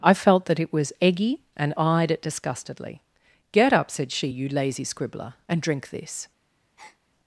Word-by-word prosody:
I 185 +3 +8
felt 185 -1 +5
that 165 -1 +1
it 165 0 -3
was 150 -3 -1
eggy 205 - +3
and 145 +1 -2
eyed 165 +1 +3
it 160 - -1
disgustedly. 155 -2 -8 0.5
"Get 235 +5 +6
up," - - +4
said 140 -3 -5
she, 145 - -1
"you 130 0 -5
lazy 135 -2 -2
scribbler, 120 +3 -8
and 170 -2 -1
drink 150 -6 -3
this." - - -9
160 Hz, 165 wpm, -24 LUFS, 145-180 Hz, 0.5 s, I